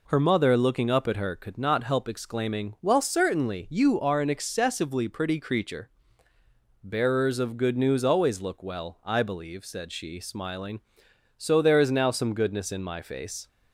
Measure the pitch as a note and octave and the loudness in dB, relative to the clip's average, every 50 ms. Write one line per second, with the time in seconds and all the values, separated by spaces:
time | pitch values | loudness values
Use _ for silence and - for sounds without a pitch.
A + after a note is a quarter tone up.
0 | _ - D3+ C#3 C#3+ D#3+ F#3+ F3+ D3+ C3 B2 A#2+ B2 C3 B2+ - A#2+ A#2+ B2 C3+ | _ 2 2 4 4 4 4 4 6 4 4 6 4 2 2 0 0 2 2 2
1 | - A#2 G#2 G2 G2 F#2+ F2 - - G#2+ F#2+ A2 C3 C#3+ D3+ C3 A#2 A#2+ C#3 C3 | 2 0 -2 -2 -2 -4 -6 -8 -10 -12 -8 -4 0 0 0 0 0 0 -2 -2
2 | - A#2 A2 - - - - A2+ A2 A2+ G#2+ G#2+ G#2 G#2 G#2 _ - F#3+ A#3 C#4 | -2 -4 -10 -10 -10 -8 -4 -4 -2 -2 -2 -4 -6 -8 -10 _ 0 2 2 2
3 | C4+ - - E4 F#4 F4 G#3 D#3+ C3+ A2+ G2+ F2+ - - C#3+ G3 C#4 C#4+ A#3 - | 2 0 0 0 2 2 2 0 0 -2 -4 -6 -8 -6 0 2 4 4 4 2
4 | - C#3+ D3 D3 D3 C#3+ D3 - - - - A3 A#3 C4 B3 - E3+ C#3 C3 C3 | 0 0 0 2 0 0 -2 -4 -6 -6 -2 0 0 0 0 -2 -4 -2 0 -2
5 | A#2 G#2+ - - D#3+ D#3 D#3+ D#3 - - B2+ A2+ G2+ - - D#2 G2+ _ _ _ | -2 -2 -2 -4 -2 -2 -2 -4 -2 -2 -2 -2 -2 -4 -10 -12 -12 _ _ _
6 | _ _ _ _ _ _ _ _ _ _ _ _ _ _ _ _ - G2 G#2 A2 | _ _ _ _ _ _ _ _ _ _ _ _ _ _ _ _ -14 -6 -2 0
7 | A#2+ B2+ C3 C3 C3 C3+ B2+ B2 B2+ A#2 A#2 A#2 B2+ B2+ B2 B2 C3 C3+ C#3 C3 | 2 2 2 2 2 2 0 0 -2 -2 0 0 0 2 2 2 2 2 2 2
8 | B2 B2+ D#3 F#3 F3+ C#3 G#2+ F#2 F#2+ F#2 F2+ _ F#2 F#2 F2+ F2 E2 E2+ E2+ _ | 4 2 2 4 2 2 0 -2 -6 -8 -8 _ -10 -8 -8 -8 -8 -10 -12 _
9 | _ G2 A2 A#2+ A#2 G2+ G2 E2+ E2 E2 E2+ F#2+ - - - F#2+ E2+ E2 - - | _ 0 0 0 0 0 -4 -8 -10 -12 -12 -14 -14 -12 -10 -10 -10 -10 -10 -12
10 | - D#2+ E2 F2 - - - G#2 F#2+ F#2 F#2 F#2 G2 G2+ G#2+ A2 _ _ _ _ | -10 -10 -12 -10 -12 -10 -10 -8 -8 -6 -8 -8 -8 -8 -10 -12 _ _ _ _
11 | _ _ _ _ _ _ _ _ - - D#3 D#3+ D#3 D#3 D3+ D3+ D3 C3 C3 C3 | _ _ _ _ _ _ _ _ 0 2 4 6 6 6 6 6 6 4 4 2
12 | C3 B2+ A#2+ - B2+ A#2 G#2+ A2 A2 G2+ G2 G#2 F#2+ - G2 F#2+ F#2+ F2 E2+ E2+ | 2 2 2 0 -2 -2 0 0 0 0 0 -4 -6 -4 -6 -6 -6 -6 -8 -8
13 | D#2+ - C2+ C2 D2 - - - - _ _ _ _ _ | -10 -10 -10 -10 -10 -10 -10 -12 -14 _ _ _ _ _